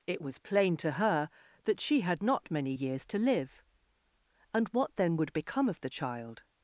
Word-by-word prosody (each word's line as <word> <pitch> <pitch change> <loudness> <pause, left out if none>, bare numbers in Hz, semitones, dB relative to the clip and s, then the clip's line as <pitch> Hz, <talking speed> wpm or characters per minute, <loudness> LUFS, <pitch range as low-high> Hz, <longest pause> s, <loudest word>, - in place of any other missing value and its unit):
It 180 0 -2
was 135 -4 -8
plain 195 -4 +3
to 155 -1 -1
her 170 -8 +2 0.3
that 425 - +1
she 295 -3 +3
had 180 0 -1
not 260 -3 +1
many 140 -4 -1
years 130 0 -3
to 205 - -2
live; 230 - +1 0.9
and 225 -2 +3
what 255 +4 0
then 170 -4 +2
would 155 -1 -1
become 260 - 0
of 185 - -6
the 130 - -4
child? 120 -3 -6
170 Hz, 190 wpm, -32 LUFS, 135-220 Hz, 0.9 s, plain